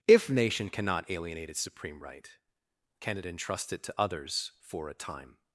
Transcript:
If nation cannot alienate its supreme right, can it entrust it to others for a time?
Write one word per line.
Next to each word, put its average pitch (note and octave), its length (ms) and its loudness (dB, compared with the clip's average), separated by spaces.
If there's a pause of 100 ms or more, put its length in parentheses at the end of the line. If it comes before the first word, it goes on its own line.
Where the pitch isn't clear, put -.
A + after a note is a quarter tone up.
If A3 220 10
nation A2+ 400 2
cannot F#2+ 420 0
alienate E2 380 -6
its D2+ 100 -6
supreme D2+ 440 -8
right, C2+ 360 -16 (640)
can G#2 180 -4
it F2+ 80 -8
entrust F2+ 480 -6
it F2 100 -8
to - 140 -10
others F2+ 640 -2
for D#2 280 -8
a C#2+ 40 -12
time? C2+ 440 -12 (160)